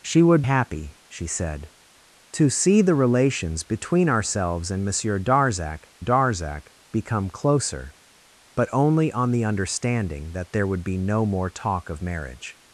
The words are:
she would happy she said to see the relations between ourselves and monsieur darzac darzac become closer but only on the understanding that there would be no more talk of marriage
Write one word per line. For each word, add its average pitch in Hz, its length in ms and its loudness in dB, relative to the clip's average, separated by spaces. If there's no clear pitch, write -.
she - 220 4
would 170 180 6
happy 120 640 -2
she - 200 -10
said 76 440 -6
to 151 160 4
see 196 320 4
the 185 140 4
relations 123 680 2
between 170 460 0
ourselves 92 640 0
and 98 140 -2
monsieur 101 340 -2
darzac 95 640 0
darzac 95 680 -2
become 107 380 -2
closer 107 680 -2
but 120 160 0
only 151 400 2
on 123 200 0
the 120 120 2
understanding 98 920 -4
that 90 180 -8
there 101 160 0
would 92 160 -2
be 92 140 -4
no 104 280 0
more 92 240 -2
talk 95 400 -6
of 78 120 -8
marriage 80 580 -8